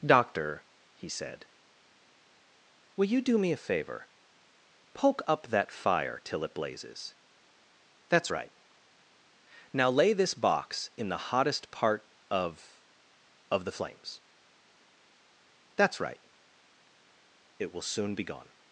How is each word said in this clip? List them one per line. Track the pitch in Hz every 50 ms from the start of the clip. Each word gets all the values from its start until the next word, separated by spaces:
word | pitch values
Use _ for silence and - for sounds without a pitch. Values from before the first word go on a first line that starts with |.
| -
"Doctor," | 147 143 127 117 - - - 78 76 76 73 - _ _ _ _ _ _
he | _ -
said, | 82 - - - - - - - _ _ _ _ _ _ _ _ _ _ _ _ _ _ _ _ _ _ _ _ _ _ _ _ _ _ _ _ _ _
"will | - 196
you | 196 233 262
do | 262 262 233
me | 214 190 180
a | 156
favor? | - - - 98 80 71 - 60 57 - _ _ _ _ _ _ _ _ _ _ _ _ _ _ _ _ _ _
Poke | - - 277 269 - -
up | - 156 - -
that | 117 110 101 98 -
fire | - - - 101 92 82 71 62 60 67 -
till | - - 80 78
it | 76 -
blazes. | 85 76 69 64 58 - 58 57 - - - - _ _ _ _ _ _ _ _ _ _ _ _ _ _ _ _ _ _ _
That's | 175 170 - -
right. | 82 78 - - _ _ _ _ _ _ _ _ _ _ _ _ _ _ _ _ _ _ _ _ - - - - -
Now | 135 127 127
lay | 127 139 165 208 220
this | 185 190 175 -
box | 123 113 98 82 76 67 - - - - - _
in | - 117 95
the | 90 87 - -
hottest | 120 127 139 147 139 - - _
part | - - - 110 107 104 - _ _ _ _ _
of | 101 95 92 85 80 - - - - - _ _ _ _ _ _ _ _ _ _ _ _ _ _
of | - 95 90
the | 95 -
flames. | - 90 69 - - - - - - _ _ _ _ _ _ _ _ _ _ _ _ _ _ _ _ _ _ _ _ _ _ _ _ _ _ _ _ _ _ _
That's | - 101 - - -
right. | 87 64 60 - _ _ _ _ _ _ _ _ _ _ _ _ _ _ _ _ _ _ _ _ _ _ _ _ _ _ _ _
It | 101 85 87
will | 87 -
soon | - - 113 104 101 101
be | 110 92
gone." | 78 73 65 60 - _ _ _ _